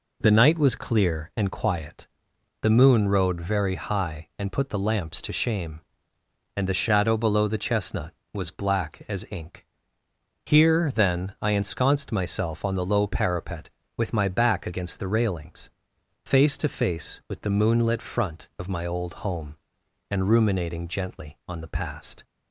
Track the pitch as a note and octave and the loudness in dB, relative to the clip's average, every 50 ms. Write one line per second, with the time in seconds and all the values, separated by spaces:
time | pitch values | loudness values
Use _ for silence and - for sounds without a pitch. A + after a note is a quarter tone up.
0 | _ _ _ _ - G#2+ G#2+ A2 A#2 C#3+ E3+ E3 D3+ C3+ - - - - A#2+ A2 | _ _ _ _ 4 6 6 8 6 4 4 4 2 2 2 0 -4 0 2 2
1 | G2 F2 D#2+ D#2 D2+ - _ A#2 G#2 G2 - - - G#2+ F2+ E2 D#2 D2+ - - | 2 2 0 -2 -6 -6 _ -2 -2 -2 -2 -2 -2 -2 -2 -2 -6 -10 -14 -18
2 | - _ _ _ _ _ _ _ _ _ _ _ - A2 A2 A#2 C3 C3+ B2+ A2+ | -20 _ _ _ _ _ _ _ _ _ _ _ 2 4 6 6 8 6 6 6
3 | G2+ G2 G2+ G2 F#2+ F#2 F2+ E2+ E2+ F2 G#2+ G#2 G2+ F#2+ F#2+ F2 - - G#2+ G2+ | 4 2 2 4 2 2 0 -2 -2 -2 0 0 0 0 -2 -4 -4 -2 -2 -2
4 | F#2 D#2+ D#2+ D2+ - _ _ - G2+ G2 - - - - - G2 G2 G#2+ A2+ G#2 | -2 -2 -4 -8 -12 _ _ -6 -6 -2 -2 -2 -2 -2 -2 -2 0 0 0 0
5 | E2+ D#2+ - - - - - - - A#2+ A2 G2 E2+ D#2+ D#2 D2+ _ _ _ _ | -2 -4 -6 -8 -6 -4 -2 -2 -2 0 -2 -2 -4 -6 -8 -10 _ _ _ _
6 | _ _ _ _ _ _ _ _ _ _ _ G2+ G2 F#2 F#2 - - - G#2+ G#2 | _ _ _ _ _ _ _ _ _ _ _ -2 -2 0 0 0 2 2 2 2
7 | G#2 A2+ A2+ A2+ A#2 A2 G#2 G#2+ G#2+ G#2 G#2+ G#2+ - - A#2 G#2+ - - - F#2 | 4 2 0 2 0 2 2 2 2 0 -2 -4 -2 -2 -2 0 0 -2 -4 -4
8 | D#2 E2 _ _ _ _ - G2+ F#2 - _ - G2 G2 G2 F#2+ E2 D#2 - - | -8 -8 _ _ _ _ -6 -6 -6 -6 _ -4 0 0 0 0 -2 -6 -10 -16
9 | - - G#2 F#2+ - - G#2 F2+ D#2+ D#2+ - - _ _ _ _ _ _ _ _ | -8 -6 -6 -6 -6 -6 -8 -10 -10 -12 -16 -20 _ _ _ _ _ _ _ _
10 | _ _ _ _ _ _ _ _ _ - D3 D3+ D#3+ E3 D#3+ E3 F3 D3 - A2+ | _ _ _ _ _ _ _ _ _ 2 4 4 6 4 2 2 0 0 2 2
11 | G2+ F#2 F2 F2 F#2 F#2+ - _ G#2+ G#2+ G#2 G2+ G2+ - - - B2+ C3+ C#3+ C#3+ | 2 2 2 0 -2 -4 -6 _ -2 0 0 0 0 -2 -2 0 2 2 2 0
12 | - - A2+ G2 F#2 - - - F#2 E2 D#2+ - - G2 F#2+ F#2+ F2+ F#2 G#2 G#2 | -2 -4 -2 -2 -2 -2 -2 -2 -2 -4 -4 -4 -4 -2 -2 -2 0 2 2 2
13 | G#2 G2 - - A2 F#2 F2+ E2+ - - F2+ D#2 - - _ _ _ _ _ - | 2 0 0 0 0 0 0 -2 -4 -6 -10 -10 -10 -16 _ _ _ _ _ -4
14 | A#2 - - G#2+ G2+ G2 F#2 - A#2+ A#2+ G2 F2 - A2 F2+ F#2 F2+ F2 - - | -4 -2 0 0 0 0 0 2 2 2 0 0 -4 -6 -6 -4 -4 -4 -4 -6
15 | G2+ F#2 G2+ A2+ A#2+ G#2+ F2 D#2+ D2 D#2+ _ - - - _ _ _ _ _ _ | -4 -2 0 0 0 0 -2 -4 -10 -12 _ -12 -12 -12 _ _ _ _ _ _
16 | _ _ _ _ _ - - C3+ C#3 D3+ - - - D3 - - B2 G2 E2+ D#2+ | _ _ _ _ _ 2 4 4 4 4 2 0 -2 -4 0 0 -2 -2 0 -2
17 | - - - - _ _ G2 - - G#2 G2+ G2+ G#2 A2 A#2 A#2 A#2 A2+ A#2 A2+ | -4 -6 -6 -8 _ _ -12 -4 -2 0 2 4 4 4 4 4 4 2 0 -2
18 | - - - A#2+ G#2+ F2 D#2 - - _ _ - F#2 F2+ F#2 E2+ E2+ F2 F2 F2+ | -6 -6 -2 -2 -2 -2 -4 -10 -16 _ _ -10 -6 -4 -4 -4 -2 -2 -2 -4
19 | F2+ F2 - - - G2+ F2+ E2 D#2 D2 D2 _ _ _ _ _ _ _ _ _ | -4 -6 -8 -6 -4 -4 -4 -4 -6 -10 -12 _ _ _ _ _ _ _ _ _
20 | _ _ G2+ G2 F#2 G2 A2+ A#2 A2 G#2 G2 F#2 F2 E2+ E2+ E2+ E2+ F2 - - | _ _ -2 0 2 4 4 4 4 4 2 0 -2 -2 -4 -6 -6 -4 -4 -4
21 | F#2 F#2 - - D#2 D2+ - _ _ - F2 D#2+ D#2+ D#2+ - - F2 C#2+ C2+ D#2+ | -4 -6 -6 -10 -12 -12 -14 _ _ -10 -8 -8 -8 -6 -4 -4 -4 -4 -8 -8
22 | - - - - - _ _ _ _ _ | -8 -8 -8 -10 -12 _ _ _ _ _